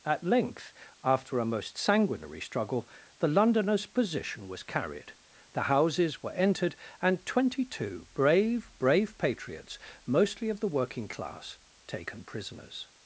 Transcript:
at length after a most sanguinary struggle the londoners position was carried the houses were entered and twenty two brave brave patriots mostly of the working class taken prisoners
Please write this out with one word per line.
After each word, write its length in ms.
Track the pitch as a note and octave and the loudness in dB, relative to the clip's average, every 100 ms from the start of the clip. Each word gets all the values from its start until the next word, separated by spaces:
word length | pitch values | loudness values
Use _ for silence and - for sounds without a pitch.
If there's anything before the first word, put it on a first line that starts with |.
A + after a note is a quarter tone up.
at 200 | D3+ D3 | -2 -2
length 500 | E3+ B3 - - - - - - | 2 2 2 -6 -18 -20 -20 -6
after 340 | B2 C3 - B2+ | 0 0 0 -2
a 80 | |
most 320 | A2+ A2+ - - | 0 -2 -4 -4
sanguinary 640 | - G#3 G3 F#2+ D2+ E2 | 2 4 2 -2 -8 -12
struggle 480 | - B2 G#2 B2+ - - - _ | -6 -4 -2 -2 -4 -20 -20 _
the 80 | D#3 | 2
londoners 580 | D#3+ A3 A3+ G3 G#3 | 4 4 4 2 0
position 600 | - - A#3 D#3 - - F#2+ | 0 -2 0 -2 -6 -10 -10
was 160 | F#2 | -10
carried 500 | - D3 E2+ D2 - - _ - - | -4 -4 -4 -8 -14 -20 _ -20 -8
the 100 | - | -4
houses 600 | A2+ C#3 D#3+ D#3 E3 - | 2 4 4 2 0 -2
were 80 | A2 | -8
entered 440 | F3 F#3+ F#3 F3 - - - | 2 2 2 0 -4 -20 -2
and 200 | F#3 F#3 | 0 0
twenty 420 | - - C4 B3+ | 0 0 2 0
two 420 | B3+ - G#2 F#2 - | -6 -4 -6 -6 -8
brave 560 | - C#3 F3 A3+ A#3+ - - | 2 6 6 4 -2 -6 0
brave 400 | C3 E3+ G#3+ - | 4 4 2 0
patriots 580 | D3+ A2 - D#2 - - - - - | -2 -2 -8 -12 -12 -16 -16 -14 0
mostly 420 | C#3 G3+ - A3 | 4 4 0 -4
of 100 | G#3 | -2
the 120 | G#3 | 0
working 360 | C#3+ B2 - G#2 | 0 -2 -4 -8
class 520 | - D#2 E2 - - _ _ | -8 -8 -10 -14 -18 _ _
taken 380 | - F#2 E2+ - | -12 -10 -8 -12
prisoners 640 | F#2 A2 G2 - - - - _ | -10 -10 -10 -14 -14 -14 -16 _